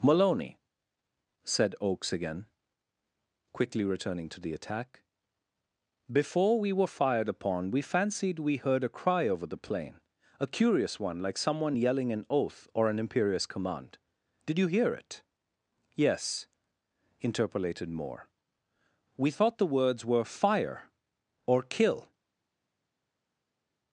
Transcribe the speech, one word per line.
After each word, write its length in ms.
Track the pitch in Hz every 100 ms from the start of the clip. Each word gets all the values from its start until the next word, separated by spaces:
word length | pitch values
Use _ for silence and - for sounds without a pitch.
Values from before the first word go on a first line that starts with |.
"Maloney," 540 | 127 170 196 123 65 - _ _ _ _ _ _ _ _
said 320 | - - 104 -
Oakes 320 | 101 92 -
again, 360 | 90 82 82 110 _ _ _ _ _ _ _ _ _ _
quickly 300 | - 123 110
returning 460 | 101 92 104 87 80
to 100 | -
the 140 | 85
attack, 500 | 78 - 107 127 - _ _ _ _ _ _ _ _ _ _ -
"before 480 | 123 147 175 196 233
we 140 | 208
were 140 | 190 190
fired 420 | - 135 117 107
upon 400 | - 101 90 92
we 120 | 127
fancied 580 | - 175 208 - 190 160
we 180 | 147 139
heard 260 | 143 131
a 60 | 127
cry 380 | - - 180 127
over 180 | 90
the 120 | 85 90
plain, 420 | - 95 69 - _ _ _ _
a 80 | 139
curious 520 | - 233 175 95 -
one 200 | 98 85
like 180 | 95 -
someone 400 | - 151 151
yelling 380 | 131 120 135 123
an 120 | 110 -
oath 380 | 147 98 - -
or 160 | 110 110
an 100 | 107
imperious 460 | 110 127 101 92
command. 540 | - 98 95 76 65 - _ _ _ _ -
Did 100 | 160
you 120 | 185
hear 240 | 196 196
it?" 300 | 71 - - _ _ _ _ _ _ _
"Yes," 520 | - 143 98 - - - _ _ _ _ _ _ _
interpolated 680 | 120 113 107 104 90 85 85
Moore. 380 | 82 71 60 - _ _ _ _ _ _ _ _ -
"We 140 | 139
thought 280 | - 220 226
the 80 | 180
words 380 | 135 131 123
were 180 | 113 120
'Fire!' 680 | 110 - 202 208 76 64 - _ _ _ _ _
or 180 | - 127
'Kill!'" 460 | 127 - 214 - - _ _ _ _ _ _ _ _ _ _ _ _ _ _ _ _ _ _